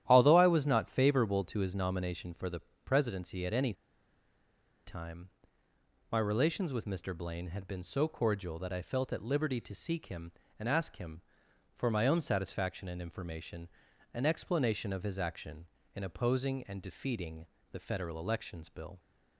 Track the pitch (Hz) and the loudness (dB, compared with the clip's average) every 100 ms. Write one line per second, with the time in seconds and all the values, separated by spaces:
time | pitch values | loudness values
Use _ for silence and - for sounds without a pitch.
0 | - 127 127 170 180 165 139 120 92 - | 10 8 10 8 8 6 4 2 2 4
1 | 135 135 107 98 92 107 95 98 92 92 | 4 6 4 2 0 0 0 0 0 0
2 | 90 87 90 85 92 85 _ _ - 135 | -2 -4 -8 -6 -6 -6 _ _ 0 0
3 | 127 95 87 92 90 117 135 98 _ _ | 2 -4 -6 -4 -2 0 0 -4 _ _
4 | _ _ _ _ _ _ _ _ - 92 | _ _ _ _ _ _ _ _ -12 -10
5 | 82 85 92 _ _ _ _ _ _ _ | -8 -10 -14 _ _ _ _ _ _ _
6 | _ 113 104 107 156 - 175 127 101 95 | _ 0 2 2 2 0 -2 -2 -2 -4
7 | - 82 85 85 87 95 92 95 87 135 | -4 -4 -4 -4 -6 -8 -6 -8 -4 0
8 | 156 - 113 101 90 82 92 92 - 131 | 0 2 0 0 -4 -6 -4 -4 -2 -4
9 | 131 107 110 143 147 127 - 98 - 165 | -2 -4 -2 -2 0 -2 -4 -8 -4 -4
10 | - 85 82 - _ - 110 151 - - | -4 -10 -10 -14 _ -6 -2 0 -2 -8
11 | 85 80 _ _ _ _ _ - 120 110 | -10 -10 _ _ _ _ _ -2 0 4
12 | 120 165 - 98 95 - 92 - 92 90 | 4 2 2 0 0 -2 -4 -4 -8 -6
13 | 85 - 85 82 - 85 85 - _ _ | -6 -6 -6 -6 -8 -12 -12 -16 _ _
14 | _ 117 143 160 - 165 120 104 104 95 | _ -2 0 -2 -2 2 2 0 -2 -2
15 | 101 95 87 - - 76 82 _ _ - | -2 -2 -4 -4 -12 -12 -16 _ _ -8
16 | 98 - 123 127 135 135 117 98 90 - | -8 -2 0 0 0 -4 -6 -8 -8 -6
17 | 139 107 82 80 82 _ _ - - 98 | -4 -4 -6 -8 -14 _ _ -14 -6 -4
18 | 87 80 90 113 - 85 80 - 80 90 | -4 -4 -2 -4 -4 -12 -12 -12 -12 -14
19 | _ _ _ | _ _ _